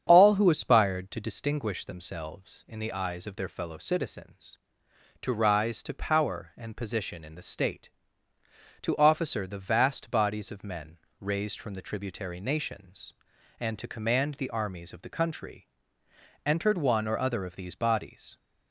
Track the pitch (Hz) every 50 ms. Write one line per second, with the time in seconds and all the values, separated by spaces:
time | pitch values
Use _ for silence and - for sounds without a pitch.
0 | _ - 175 180 202 208 208 190 208 180 151 - - - 123 113 104 98 92 92
1 | 92 - - 120 104 110 - - - 143 147 147 131 107 92 - - - 90 90
2 | - - 92 82 78 78 80 92 - - - - - - - 110 110 110 - 95
3 | 92 90 87 90 - 107 98 - 95 90 - - 87 82 80 78 - - 180 180
4 | 135 - - - - - - _ - - - _ _ _ _ _ _ _ _ _
5 | _ _ _ _ - 131 120 104 110 107 104 104 110 117 113 - - - 131 -
6 | - - 156 160 151 113 90 85 87 - _ - 117 113 107 - 117 104 117 110
7 | - - - 82 78 76 80 85 - - - - 143 110 80 - - - _ _
8 | _ _ _ _ _ _ _ _ _ _ _ - - - - _ - - 151 -
9 | 151 151 156 - 170 - - 113 95 95 101 98 95 - 113 113 127 139 139 -
10 | - - - 113 107 104 104 107 101 - 107 98 - 101 90 82 76 78 85 _
11 | _ _ _ _ 98 98 101 101 104 104 - - - 110 98 95 - - - 98
12 | 101 95 - - 101 90 87 90 95 120 151 156 - - - 78 - 90 92 -
13 | - - _ _ _ _ _ _ _ _ _ _ 120 113 110 - - - - 113
14 | 107 113 120 127 139 151 143 - 135 127 120 113 107 101 92 85 85 - - 87
15 | - 92 - - 165 165 156 - - 67 64 - _ _ _ _ _ _ _ _
16 | _ _ _ - - - _ _ _ 147 156 170 - 214 208 180 147 131 117 107
17 | 107 110 110 - 131 131 120 104 92 90 - - 92 90 - _ 113 117 113 107
18 | - - - - - - - _ _ _ _ _ _ _